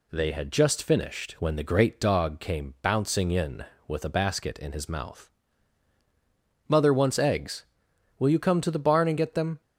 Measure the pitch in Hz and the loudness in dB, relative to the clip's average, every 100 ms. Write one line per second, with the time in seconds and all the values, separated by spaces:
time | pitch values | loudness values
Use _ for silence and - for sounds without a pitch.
0 | _ 82 78 73 71 143 147 - - 147 | _ -4 -2 -4 -4 2 2 2 0 0
1 | - - - - 82 76 76 87 113 - | 0 -10 -14 -4 -4 -2 0 4 4 2
2 | 107 95 80 78 - 80 71 - - 107 | 0 2 0 -4 -6 -4 -6 -4 0 0
3 | 101 - 87 90 76 55 - _ - 76 | 0 0 2 0 -2 -8 -16 _ -8 -6
4 | 80 82 98 - - - 76 76 73 78 | -2 0 -2 -2 -8 -8 -10 -8 -6 -8
5 | 62 - - _ _ _ _ _ _ _ | -8 -14 -20 _ _ _ _ _ _ _
6 | _ _ _ _ _ _ _ 151 147 135 | _ _ _ _ _ _ _ 4 6 4
7 | 135 - 143 82 71 - _ _ _ _ | 2 2 0 0 -6 -14 _ _ _ _
8 | _ _ 135 160 185 175 170 156 143 156 | _ _ 2 2 2 0 0 0 2 4
9 | 165 156 156 165 160 160 _ | 2 0 -2 -2 -4 -6 _